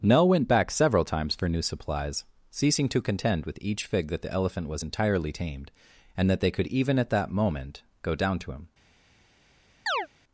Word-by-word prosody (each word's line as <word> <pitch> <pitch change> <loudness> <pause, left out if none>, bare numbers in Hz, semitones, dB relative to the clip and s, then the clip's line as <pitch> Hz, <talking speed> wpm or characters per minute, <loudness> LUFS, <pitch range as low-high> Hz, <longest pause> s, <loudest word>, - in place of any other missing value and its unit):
Nell 125 - +8
went 185 -2 +5
back 115 -7 +4
several 155 0 +4
times 75 -2 -2
for 90 - -2
new 85 -1 -1
supplies, 70 -2 -4 0.3
ceasing 145 -1 +2
to 130 - +1
contend 95 -6 -1
with - - -9
each 105 +2 -3
fig 80 - -1
that - - -5
the - - -7
elephant 95 -2 -2
was 75 0 -5
entirely 85 -1 -1
tamed 70 -4 -8 0.4
and 95 +1 +2
that 95 - +3
they 95 -2 +2
could - - -2
even 130 +1 +2
at 120 -1 0
that 105 -3 0
moment 75 -9 -2 0.2
go - - -1
down 95 -1 0
to - - -11
him. 75 +6 -14
95 Hz, 185 wpm, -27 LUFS, 80-115 Hz, 0.4 s, Nell